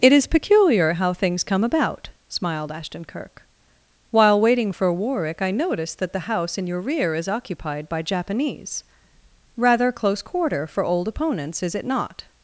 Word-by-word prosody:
"It 255 - +10
is 285 -1 +7
peculiar 320 - +5
how 180 +1 0
things 180 -1 0
come 195 +1 0
about," 310 +7 0 0.2
smiled 155 -4 -4
Ashton 160 +1 -10
Kirk. - - -14 0.7
"While 210 -2 +6
waiting 230 -2 +4
for 185 -1 0
Warwick 185 -5 -3
I 190 0 +1
noticed 195 - -2
that 185 -1 -4
the 190 - -2
house 170 -4 -3
in 185 -2 -4
your 180 0 -3
rear 210 - -1
is 165 +3 -4
occupied 160 -8 -5
by 165 -1 -3
Japanese. 200 - -4 0.7
Rather 245 +1 +4
close 205 -4 -1
quarter 320 - -2
for - - -2
old 175 +4 0
opponents, 185 - -3
is 180 +2 -3
it - - -4
not?" 265 +1 -4
190 Hz, 170 wpm, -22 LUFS, 170-245 Hz, 0.7 s, It